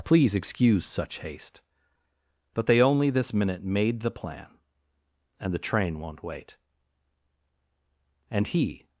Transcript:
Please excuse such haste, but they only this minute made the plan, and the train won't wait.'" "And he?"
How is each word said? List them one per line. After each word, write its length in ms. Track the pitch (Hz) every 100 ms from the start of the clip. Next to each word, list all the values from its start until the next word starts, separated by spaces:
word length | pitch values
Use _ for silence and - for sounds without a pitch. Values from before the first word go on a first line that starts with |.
Please 320 | - 165 123
excuse 500 | 98 - - 123 101
such 340 | - - 78 -
haste, 420 | 80 71 - - _ _ _ _ _ _ _ _ _
but 120 | -
they 160 | 113 120
only 280 | 131 143 143
this 240 | 131 123
minute 300 | 107 98 90
made 380 | 95 101 107 117
the 100 | 117
plan, 360 | - 85 71 - _ _ _ _ _ _ _ _ _
and 140 | 95
the 60 | 87
train 400 | - 110 92 78
won't 240 | 80 78
wait.'" 340 | 85 73 - - _ _ _ _ _ _ _ _ _ _ _ _ _ _ _ _ _
"And 180 | 110 104
he?" 380 | 175 104 69 _ _